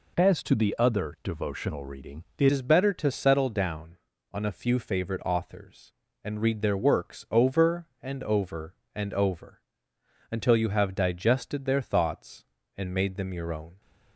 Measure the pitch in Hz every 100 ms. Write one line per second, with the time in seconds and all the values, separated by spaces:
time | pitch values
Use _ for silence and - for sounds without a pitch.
0 | _ - 190 175 - 120 107 - 123 104
1 | 78 - - 78 78 71 - 76 69 69
2 | 71 76 - _ 139 139 123 160 202 185
3 | 143 - 139 139 131 98 92 80 80 85
4 | _ _ _ 101 104 - 120 123 - 95
5 | 92 92 - 90 - - - - - _
6 | _ _ 107 104 113 110 104 98 127 107
7 | - - - 113 127 165 165 175 170 _
8 | 127 135 - 104 95 82 80 _ _ 104
9 | 101 98 101 87 - _ _ _ _ _
10 | _ _ _ 117 127 117 110 104 98 95
11 | 92 87 113 127 - 143 135 139 - 95
12 | 82 80 - - _ _ _ - 92 92
13 | 98 95 92 90 85 80 82 90 _ _
14 | _